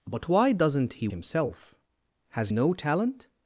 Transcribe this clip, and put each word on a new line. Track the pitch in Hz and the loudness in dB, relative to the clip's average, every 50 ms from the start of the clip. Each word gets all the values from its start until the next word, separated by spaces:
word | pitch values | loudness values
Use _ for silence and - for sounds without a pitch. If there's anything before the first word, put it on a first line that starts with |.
| _ | _
"But | - 98 113 - | -8 -10 -8 -2
why | - 175 202 247 277 247 | 2 2 4 4 4 4
doesn't | 175 165 156 139 139 131 113 - | 4 2 2 2 0 -2 -2 -2
he | - 113 | -4 -4
himself? | 104 92 85 85 - - 165 151 120 92 - - - _ _ _ _ _ _ _ _ _ _ _ _ | -4 -4 -6 -8 -4 -2 -2 -2 -2 -4 -10 -20 -20 _ _ _ _ _ _ _ _ _ _ _ _
Has | - 117 110 101 | -4 -4 -2 -2
no | 107 110 127 170 180 | 0 2 2 0 0
talent?" | 180 - 151 147 180 226 247 262 - - _ _ _ _ | 0 -2 0 0 0 0 -2 -4 -6 -18 _ _ _ _